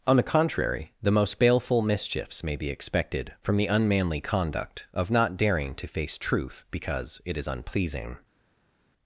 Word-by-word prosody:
On 130 - +7
the 125 - +6
contrary, 155 - 0
the 100 - +3
most 105 -1 +4
baleful 120 -1 +4
mischiefs 105 -4 0
may 75 -3 -3
be 70 0 -5
expected 70 - -1
from 100 - +1
the 105 - +2
unmanly 100 -7 +2
conduct 90 -5 -3
of 90 +3 -2
not 115 -6 +3
daring 90 -10 +1
to - - -8
face - - -3
truth 65 - -2
because - - -3
it - - -4
is - - -2
unpleasing. 65 0 -4
100 Hz, 160 wpm, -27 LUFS, 75-110 Hz, -, On